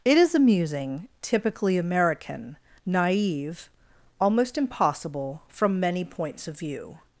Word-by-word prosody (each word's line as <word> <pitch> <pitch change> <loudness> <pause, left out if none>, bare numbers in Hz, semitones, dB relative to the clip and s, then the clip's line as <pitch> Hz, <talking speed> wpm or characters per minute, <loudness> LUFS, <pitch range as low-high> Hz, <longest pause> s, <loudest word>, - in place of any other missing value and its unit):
It 270 +5 +6
is 345 -1 +7
amusing, 165 - +2
typically 210 -4 0
American, 175 -6 -1 0.3
naive, 180 -4 0 0.5
almost 240 +7 +2
impossible 150 - -2
from 195 -3 0
many 180 0 0
points 170 -3 -8
of 160 -2 -10
view. 150 -4 -10
180 Hz, 110 wpm, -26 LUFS, 155-215 Hz, 0.5 s, is